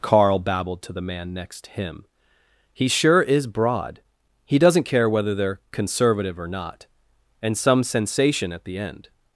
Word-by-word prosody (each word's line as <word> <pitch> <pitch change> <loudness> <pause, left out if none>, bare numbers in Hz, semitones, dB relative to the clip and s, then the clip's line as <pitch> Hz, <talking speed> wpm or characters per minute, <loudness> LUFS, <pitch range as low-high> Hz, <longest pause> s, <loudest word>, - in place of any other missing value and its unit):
Carl 100 -3 +5
babbled 90 -1 -4
to - - -12
the 90 - -8
man 90 0 -8
next 90 0 -12
him, - - -10 0.7
"He 130 - -1
sure 160 +8 +5
is 140 -3 +1
broad. 115 +1 -2 0.4
He 140 - +2
doesn't 175 0 +6
care 120 -5 +2
whether 105 -1 0
they're 95 -1 -3
conservative 105 -3 0
or 85 - -8
not. 90 -2 -10 0.5
And 110 -1 -2
some 130 -1 +4
sensation 120 -2 0
at 85 - -13
the 95 0 -9
end!" 100 -4 -10
105 Hz, 160 wpm, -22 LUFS, 90-125 Hz, 0.7 s, doesn't